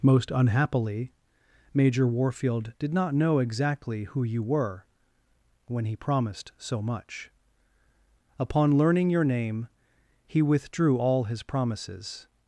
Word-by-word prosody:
Most 130 -3 +5
unhappily, 125 -2 +1 0.6
Major 135 -2 +4
Warfield 120 -2 -1
did 150 +1 -3
not 185 -3 0
know 155 +1 +3
exactly 125 -2 -2
who 135 +3 -3
you 115 0 -2
were 110 -7 -2 0.8
when 120 -2 -4
he 110 0 -4
promised 125 -5 -3
so 120 -4 -5
much. 115 -2 -7 1.1
Upon 150 -1 +3
learning 170 +4 +4
your 170 -1 +3
name 115 -4 -1 0.6
he 155 - +1
withdrew 150 -1 +2
all 130 +1 +2
his 110 0 -6
promises. 120 -3 -5
130 Hz, 120 wpm, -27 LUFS, 115-145 Hz, 1.1 s, Most